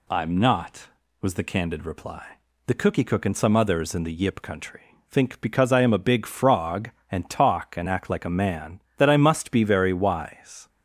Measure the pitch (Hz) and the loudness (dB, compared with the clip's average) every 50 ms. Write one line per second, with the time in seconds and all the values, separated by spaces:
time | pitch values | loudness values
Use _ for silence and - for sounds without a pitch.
0 | _ _ 92 87 80 82 87 92 113 127 110 85 80 - _ - - _ _ _ | _ _ -4 -4 -2 0 0 2 4 4 2 0 -2 -10 _ -20 -20 _ _ _
1 | _ _ _ _ - 98 92 - - - - 98 87 85 80 78 80 80 78 - | _ _ _ _ -6 -4 -4 -4 -8 -4 -2 -2 -2 -2 -6 -8 -8 -12 -12 -12
2 | - - 80 80 - - - _ _ _ _ _ _ - 120 - - 202 214 - | -12 -14 -14 -14 -16 -20 -20 _ _ _ _ _ _ -4 -4 2 0 0 2 2
3 | 127 - 117 101 - 101 98 - - 110 107 113 113 101 90 82 80 - - 87 | 0 0 -2 0 0 -2 -2 0 2 2 4 2 2 2 0 -2 -2 -4 -4 -6
4 | 82 82 80 82 95 95 - - - - 87 80 - - - - _ _ _ _ | -6 -6 -4 -2 -2 -2 -2 -6 -14 -12 -12 -12 -14 -16 -18 -20 _ _ _ _
5 | _ _ - 139 131 123 - _ - 113 - - 131 117 131 123 127 120 110 92 | _ _ 0 0 0 0 -4 _ -8 -2 2 2 2 4 4 4 4 4 2 2
6 | 90 127 123 117 107 - - - 127 135 123 92 82 82 87 101 113 123 _ _ | 2 2 0 0 -2 -8 -6 2 4 4 4 2 0 -4 -4 -6 -6 -10 _ _
7 | _ _ - 92 87 - - - 143 123 92 82 - _ - 85 87 92 95 90 | _ _ -8 -8 -6 -8 0 2 2 2 2 0 -6 _ -8 -8 -4 -4 -4 -4
8 | - - 95 82 - 85 87 90 101 95 85 78 78 78 90 - _ _ _ - | -4 -6 -8 -6 -4 -4 -2 0 0 -2 -2 -6 -10 -14 -16 -20 _ _ _ 2
9 | 143 143 147 147 143 156 156 - - - - 117 110 104 104 95 92 95 92 90 | 4 4 6 6 6 4 4 2 -6 -2 0 0 4 4 4 4 4 2 2 2
10 | 98 98 90 82 76 - - - - - - - - _ _ _ | 0 0 0 -2 -6 -12 -16 -20 -20 -20 -20 -20 -20 _ _ _